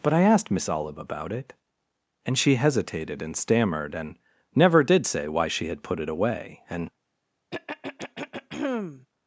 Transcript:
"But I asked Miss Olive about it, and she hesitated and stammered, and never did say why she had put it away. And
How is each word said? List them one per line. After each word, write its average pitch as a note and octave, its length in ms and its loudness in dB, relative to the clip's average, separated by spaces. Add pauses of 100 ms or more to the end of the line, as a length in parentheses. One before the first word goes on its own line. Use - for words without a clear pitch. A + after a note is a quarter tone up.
"But D3 100 4
I E3 80 6
asked G#3 280 4
Miss - 180 0
Olive D2+ 300 -4
about D#2 340 -8
it, B2 220 -8 (720)
and B2+ 100 0
she C#3 200 4
hesitated F#2 680 0
and D#2+ 160 -6
stammered, E2 560 0
and D#2+ 240 -8 (380)
never E3 280 6
did F3 220 4
say D2 240 -4
why D#2+ 220 0
she - 180 -4
had D#2+ 160 -6
put E2 160 -4
it D#2 80 -4
away. G2 640 -4
And F2 200 -6 (2500)